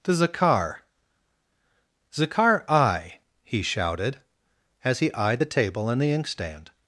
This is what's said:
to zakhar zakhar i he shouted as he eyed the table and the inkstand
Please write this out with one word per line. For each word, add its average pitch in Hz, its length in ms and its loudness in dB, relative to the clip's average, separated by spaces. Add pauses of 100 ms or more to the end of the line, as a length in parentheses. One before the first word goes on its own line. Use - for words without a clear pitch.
to - 80 -2
zakhar 165 640 2 (1400)
zakhar 202 540 2
i 101 520 2 (240)
he 110 180 -2
shouted 90 580 -4 (640)
as 127 160 0
he 156 140 0
eyed 113 280 0
the 151 60 0
table 110 460 -2
and 127 100 0
the 147 120 0
inkstand 82 580 -8 (160)